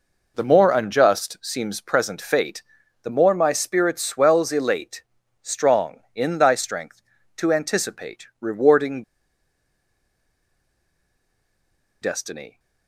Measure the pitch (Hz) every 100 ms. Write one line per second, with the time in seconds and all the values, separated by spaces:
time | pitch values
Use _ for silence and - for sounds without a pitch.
0 | _ _ _ - 120 170 190 127 110 127
1 | 113 98 - - - 127 110 101 - 135
2 | 110 87 - 147 90 - _ _ _ _
3 | 120 120 180 185 156 147 - 180 175 170
4 | - - 147 165 160 147 127 90 73 -
5 | _ _ _ _ - - 143 117 82 -
6 | _ 110 139 170 143 123 - 92 80 _
7 | _ _ _ - 165 156 151 202 - -
8 | 85 - - _ 113 104 139 147 139 135
9 | 113 _ _ _ _ _ _ _ _ _
10 | _ _ _ _ _ _ _ _ _ _
11 | _ _ _ _ _ _ _ _ _ _
12 | 104 - - 78 64 _ _ _